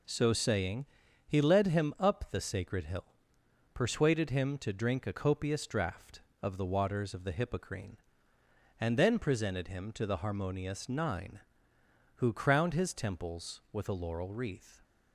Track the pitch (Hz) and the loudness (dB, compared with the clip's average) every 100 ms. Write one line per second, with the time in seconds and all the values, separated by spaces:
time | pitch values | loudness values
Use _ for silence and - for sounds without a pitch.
0 | - - 117 113 - 104 92 110 143 _ | -10 2 4 4 2 2 0 -4 -8 _
1 | _ _ - 147 147 196 196 165 151 - | _ _ 0 4 6 6 6 2 0 2
2 | 196 202 - 95 - 98 87 95 76 92 | 0 0 -4 -4 -2 -4 -2 -4 -4 -8
3 | - _ _ _ _ _ _ - 123 - | -8 _ _ _ _ _ _ -4 -2 4
4 | 156 160 160 135 135 143 - 95 117 131 | 4 4 0 0 0 -2 -6 0 0 0
5 | - - 147 147 147 151 - 110 85 - | -4 0 2 2 0 -4 -2 0 0 -4
6 | - - _ _ 104 95 92 98 98 101 | -20 -20 _ _ -6 -2 0 2 0 0
7 | 101 92 92 85 123 92 - 92 98 - | -4 -6 -6 -4 -4 -4 -8 -12 -12 -18
8 | _ _ _ _ _ _ _ _ 117 120 | _ _ _ _ _ _ _ _ 2 4
9 | 170 233 - 120 107 92 87 95 101 - | 4 4 0 0 0 -2 -6 -8 -8 -4
10 | 104 95 104 101 95 95 92 98 - 131 | -2 0 -2 -2 -4 -4 -6 -8 -6 -2
11 | 165 87 92 101 _ _ _ _ _ _ | -2 -4 -8 -16 _ _ _ _ _ _
12 | _ _ 123 107 - 139 170 151 185 - | _ _ -2 2 4 4 4 0 -2 -4
13 | 107 90 85 85 - - _ 107 98 95 | -6 -4 -6 -8 -10 -14 _ -6 -4 -4
14 | 85 82 92 107 123 87 - - _ _ | -4 -4 -6 -6 -6 -8 -14 -20 _ _
15 | _ | _